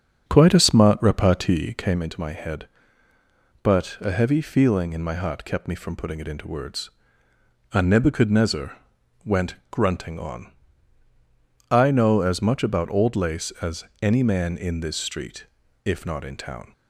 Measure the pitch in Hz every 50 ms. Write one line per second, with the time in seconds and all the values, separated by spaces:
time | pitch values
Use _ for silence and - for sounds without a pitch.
0 | _ _ _ _ _ _ - 143 156 180 202 175 - - - 117 107 104 101 -
1 | - 104 92 - - 95 90 - - - 90 78 - - 117 - - 101 87 87
2 | 82 80 - - 85 76 78 - - 82 78 73 - _ _ _ _ _ _ _
3 | _ _ _ _ _ _ _ _ _ _ _ _ _ 110 98 90 - - - -
4 | - 104 87 101 117 123 143 160 151 - - 131 135 127 104 92 87 85 82 80
5 | 85 82 82 87 92 85 73 - - - - 90 _ - 85 - - 90 82 -
6 | - 82 80 80 76 78 76 71 - 85 85 73 65 67 - - - - _ _
7 | _ _ _ _ _ _ _ _ _ _ _ _ _ _ - 101 90 90 101 113
8 | 127 151 - - 117 104 104 110 113 101 - 76 67 71 - - _ _ _ _
9 | _ _ _ _ _ 110 101 92 90 87 - _ _ _ - - 107 92 90 87
10 | - - 82 82 85 76 60 60 - - _ _ _ _ _ _ _ _ _ _
11 | _ _ _ _ _ _ _ _ _ _ _ _ _ _ 123 120 131 143 139 127
12 | 113 110 110 104 90 92 90 - 101 104 131 - - 110 92 87 85 - - 101
13 | 107 120 - 104 90 82 80 82 - - - - - 85 82 - - _ _ _
14 | - 104 110 131 131 113 98 92 87 87 85 - - 90 85 82 80 78 78 -
15 | - - - 78 65 60 - - - _ _ _ _ _ _ _ _ 104 87 -
16 | - 87 80 71 65 67 67 - - - 65 57 50 - _ _ _